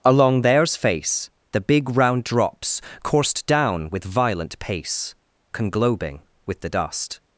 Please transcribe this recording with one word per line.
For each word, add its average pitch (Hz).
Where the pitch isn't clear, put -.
Along 131
theirs 139
face -
The 104
big 135
round 123
drops -
coursed -
down 107
with 95
violent 95
pace, -
Conglobing 104
with 95
the 85
dust. -